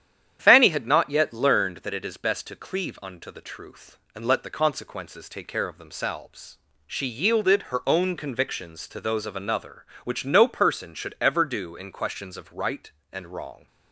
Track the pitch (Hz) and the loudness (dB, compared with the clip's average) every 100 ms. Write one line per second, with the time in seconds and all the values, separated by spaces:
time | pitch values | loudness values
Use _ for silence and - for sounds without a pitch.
0 | _ _ _ _ 196 254 233 151 113 151 | _ _ _ _ 8 10 8 4 4 2
1 | - 147 151 113 135 113 98 87 104 98 | 4 0 0 2 4 4 2 -4 -6 -6
2 | 95 85 113 104 - - - 190 170 - | -6 -4 -2 -2 -8 -14 -6 -6 -6 -8
3 | 95 90 - 85 - - 82 - - - | -12 -12 -14 -14 -14 -12 -14 -16 -20 -20
4 | _ 110 117 127 - - 156 131 104 101 | _ -6 0 0 0 0 2 0 -10 -10
5 | 90 85 - 98 87 113 95 78 80 - | -10 -14 -10 -10 -6 -4 -4 -6 -14 -6
6 | 113 78 - - - - _ _ _ - | -4 -4 -10 -18 -20 -20 _ _ _ -6
7 | 135 113 196 226 185 196 - 127 - 165 | -4 -2 0 2 2 2 0 -2 2 2
8 | 185 175 147 120 131 - 87 80 - 104 | 2 -2 -4 -2 -2 -4 -10 -12 -12 -6
9 | 107 110 104 95 101 104 71 69 - - | -2 -2 -2 -6 -2 -2 -4 -20 -20 -12
10 | - 127 131 175 262 - 180 - 85 80 | -6 -6 2 4 4 4 0 0 -12 -8
11 | 104 - 127 147 156 117 87 82 98 - | -10 2 2 4 0 0 -4 -8 -12 -4
12 | 107 - 95 90 87 90 101 139 - _ | -4 -4 -10 -12 -12 -4 -2 -4 -12 _
13 | _ 95 87 87 69 50 _ _ _ | _ -12 -8 -8 -8 -12 _ _ _